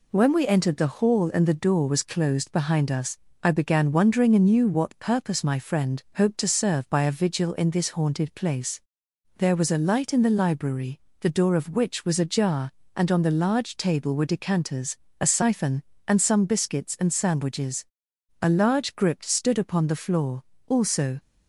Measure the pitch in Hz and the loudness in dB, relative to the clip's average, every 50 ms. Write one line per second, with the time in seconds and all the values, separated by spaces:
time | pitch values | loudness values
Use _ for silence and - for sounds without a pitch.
0 | _ _ - 190 226 277 302 339 294 220 202 190 - 180 156 - 160 139 - - | _ _ 2 2 4 4 4 2 2 2 2 2 2 2 0 0 -2 -4 -2 0
1 | 226 233 240 220 175 165 - 175 170 170 165 151 - 190 190 170 143 135 143 143 | 0 2 2 2 0 0 0 2 2 2 0 0 0 0 0 2 0 0 -2 -4
2 | - - - 175 160 143 135 135 - - - 175 147 147 160 156 143 139 135 131 | -4 -6 -4 -2 0 0 0 -2 -4 -4 -4 -4 -2 0 0 0 0 0 -2 -4
3 | 127 - - _ _ - - _ - 175 160 160 151 - 165 156 151 143 143 160 | -4 -8 -10 _ _ -20 -20 _ 0 0 2 2 0 2 2 2 2 2 2 4
4 | 196 220 220 240 247 233 220 202 185 196 214 240 247 214 160 160 160 - - _ | 4 4 4 4 4 4 6 6 6 6 4 4 2 2 2 0 -2 -2 -6 _
5 | - - 233 254 _ - 185 - - 147 139 135 - - 180 151 139 131 131 131 | -2 -2 -2 -2 _ -4 -6 -2 -2 -2 -2 -2 -4 -4 -2 -2 -2 -2 -4 -6
6 | _ - _ - 202 208 208 - - 180 - - - 208 165 139 131 _ - 143 | _ -10 _ 0 0 0 0 -4 -4 -2 -2 0 0 0 0 0 -2 _ -2 0
7 | 143 147 143 - 180 180 - - 180 170 - - 170 165 160 180 170 - - 170 | 0 0 0 0 -2 -2 0 -2 -2 -2 0 0 0 0 0 0 -4 -2 -4 -2
8 | 156 151 143 - 160 147 _ - 185 175 139 127 123 - - - _ _ _ _ | -2 -2 0 -2 -4 -6 _ -4 -4 -2 -2 -2 -6 -8 -10 -12 _ _ _ _
9 | _ _ _ _ _ _ _ - 185 185 180 170 170 - 165 156 156 175 208 262 | _ _ _ _ _ _ _ 0 0 2 2 2 2 0 2 0 2 2 0 0
10 | 277 - - 254 226 233 220 202 190 175 160 147 147 139 131 131 131 127 139 _ | 0 0 2 2 4 4 2 2 2 0 0 0 -2 -4 -4 -4 -6 -8 -10 _
11 | - _ _ _ - 185 156 185 180 185 180 165 151 170 160 226 247 - - - | -18 _ _ _ -4 0 2 2 2 2 2 0 -2 -2 -2 -2 -2 -2 -4 -6
12 | - 175 165 170 175 165 - 220 214 190 156 135 131 135 _ - - - _ - | -4 -2 0 0 -2 0 0 0 2 2 0 -2 -4 -6 _ -16 -20 -12 _ -2
13 | 185 165 185 175 165 165 156 156 170 185 214 247 240 - - - - 185 165 147 | 0 2 2 2 2 2 2 2 0 0 0 -2 -4 -6 -12 -4 -2 -2 -2 0
14 | - 143 139 143 156 143 170 - - - 196 180 151 - 143 131 131 135 - _ | 0 -2 -2 0 0 -2 -2 -6 -2 -2 -2 -2 -2 -4 -6 -6 -6 -8 -10 _
15 | _ - _ _ 151 - - - 240 233 208 - 170 139 131 139 - - - - | _ -20 _ _ -2 -2 0 2 0 0 0 0 -2 -2 -2 -4 -6 -10 -20 -12
16 | _ - 208 196 - - 220 208 196 180 226 202 - - - 143 - - - _ | _ 0 0 0 2 2 2 0 2 0 -2 -4 -2 -4 -6 -8 -6 -8 -6 _
17 | 185 175 - - - 185 165 143 139 135 - - 139 131 131 - - _ _ _ | -2 -2 -2 0 -2 0 0 0 -2 -4 -4 -4 -6 -6 -6 -10 -12 _ _ _
18 | _ _ _ _ _ _ _ _ - 170 170 175 202 226 262 285 269 - _ - | _ _ _ _ _ _ _ _ 0 2 2 4 2 2 2 0 -4 -6 _ -2
19 | 208 175 147 _ - - - - - 247 247 220 202 - - 170 160 151 160 151 | 0 0 0 _ -6 -6 -6 -2 0 0 0 0 -2 -2 -2 -2 0 0 -2 -4
20 | - - 180 165 147 135 127 131 _ _ - - _ _ 254 254 220 - - - | -4 -2 -2 -2 -2 -2 -6 -8 _ _ -20 -20 _ _ 0 0 0 0 -2 -2
21 | 143 131 127 139 _ _ _ _ _ | -2 -4 -4 -8 _ _ _ _ _